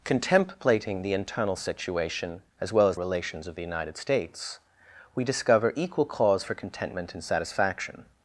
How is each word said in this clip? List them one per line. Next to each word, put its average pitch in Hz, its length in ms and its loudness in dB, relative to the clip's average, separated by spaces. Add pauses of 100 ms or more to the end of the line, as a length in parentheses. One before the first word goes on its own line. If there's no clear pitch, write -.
Contemplating 123 1000 2
the 98 100 0
internal 98 420 0
situation 87 840 -4 (180)
as 92 140 -4
well 104 140 8
as 92 100 2
relations 87 500 -4
of 85 100 -10
the 87 60 -8
United 82 340 -6
States, - 640 -4 (540)
we 127 100 -2
discover 117 520 4
equal 156 300 0
cause 101 380 2
for 110 120 -6
contentment - 580 -8
and 85 100 -10
satisfaction. - 800 -2 (180)